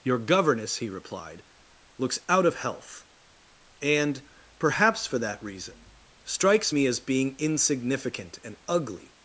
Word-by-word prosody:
"Your 125 -1 +1
governess," 125 - +2
he 115 - -6
replied, 95 -1 -13 0.5
"looks 130 0 -2
out 180 0 +5
of 170 - +3
health, - - -9 0.8
and 145 -1 +1 0.4
(perhaps 215 +9 +3
for 130 - -3
that 110 -2 -6
reason) 95 -3 -12 0.4
strikes 200 -3 +3
me 145 -2 +2
as 125 -3 +1
being 135 0 -1
insignificant 135 - -1
and - - -14
ugly. - - -4
135 Hz, 130 wpm, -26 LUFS, 120-155 Hz, 0.8 s, out